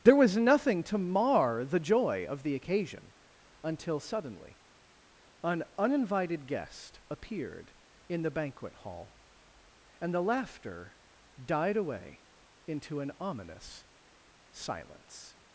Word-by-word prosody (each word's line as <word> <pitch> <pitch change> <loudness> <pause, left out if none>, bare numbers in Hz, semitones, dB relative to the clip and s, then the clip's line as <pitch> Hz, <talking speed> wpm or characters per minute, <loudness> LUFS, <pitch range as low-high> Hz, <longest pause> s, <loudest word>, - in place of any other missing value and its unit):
There 240 +5 +13
was 255 -8 +8
nothing 250 -3 +6
to 215 - -1
mar 185 - +4
the 160 +8 +1
joy 220 +10 +3
of 140 0 -6
the 145 0 -1
occasion 185 +8 -3 0.5
until 160 0 -3
suddenly 220 +9 -7 0.9
an 170 -1 0
uninvited 200 - +1
guest 145 - -8
appeared - - -9 0.4
in 170 -2 -2
the 160 - 0
banquet 150 -2 -6
hall, - - -14 0.8
and 170 +1 -3
the 175 - +3
laughter 235 +8 -3 0.5
died 165 - +1
away 215 - -4 0.4
into 150 -1 -6
an 140 0 -5
ominous 165 - -9 0.7
silence. - - -11
175 Hz, 110 wpm, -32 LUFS, 150-215 Hz, 0.9 s, There